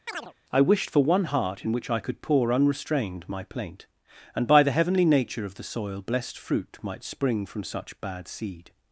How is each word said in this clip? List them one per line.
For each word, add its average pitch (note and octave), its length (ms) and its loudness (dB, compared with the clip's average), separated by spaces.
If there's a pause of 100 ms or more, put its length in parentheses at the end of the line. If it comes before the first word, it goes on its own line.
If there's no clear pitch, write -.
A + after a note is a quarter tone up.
(520)
I C#3 100 4
wished F#3 280 2
for C#3+ 140 4
one F3 220 2
heart A2+ 380 -2
in A2+ 80 0
which A#2+ 180 -4
I A2+ 100 0
could - 220 -6
pour B2+ 300 2
unrestrained C3 760 0
my F#2+ 160 -6
plaint, F#2+ 420 -8 (480)
and A#2 140 -2
by D3 160 8
the C3 80 2
heavenly F3 320 2
nature C3+ 400 2
of F#2+ 120 -8
the - 80 -12
soil G2+ 380 -6
blessed A#2+ 360 -4
fruit - 440 -4
might F#2+ 220 -8
spring A2+ 420 -2
from G2+ 180 -8
such - 360 -10
bad F#2 280 -8
seed. F2+ 440 -10 (200)